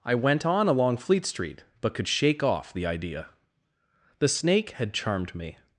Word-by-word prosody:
I 125 - +1
went 140 +6 +2
on 195 +5 +3
along 125 -4 +3
Fleet 185 +9 +1
Street, 85 -5 -5 0.2
but - - -2
could - - -5
shake 145 0 +3
off - - 0
the 90 -2 -5
idea. 85 -1 -6 0.9
The 145 - +4
snake 170 +9 +2
had 115 -6 -5
charmed 95 -4 -3
me. 85 -2 -11
125 Hz, 175 wpm, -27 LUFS, 90-150 Hz, 0.9 s, The